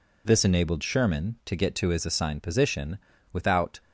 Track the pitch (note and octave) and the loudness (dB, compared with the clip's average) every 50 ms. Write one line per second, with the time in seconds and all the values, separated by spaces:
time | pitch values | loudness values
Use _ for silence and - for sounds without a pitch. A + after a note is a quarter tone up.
0 | _ _ _ _ _ G#2+ A2 - - G2 F2+ F2 E2+ D#2 E2+ D#2 - - - C3+ | _ _ _ _ _ 2 4 4 6 4 4 4 2 0 -2 -4 -4 -2 0 0
1 | B2+ G#2 D#2+ D2 E2+ G#2+ A#2+ _ _ - F#2+ D#2+ F#2+ F2 - - - F2+ E2+ E2 | 0 2 0 -2 -4 -6 -8 _ _ -8 -4 -2 -2 -2 -2 -2 0 0 0 0
2 | - E2+ - - E2+ D#2 D2 D2 - F2 F2 A#2+ D3 C#3+ - - C#2 D2 F2 - | -2 -4 -4 -2 -2 -4 -4 -6 -6 -2 2 2 2 2 0 -6 -6 -6 -8 -10
3 | _ _ _ _ _ _ - F2+ - G2+ F#2 F2+ E2+ - - - _ _ | _ _ _ _ _ _ -8 -2 0 2 2 2 2 -2 -6 -20 _ _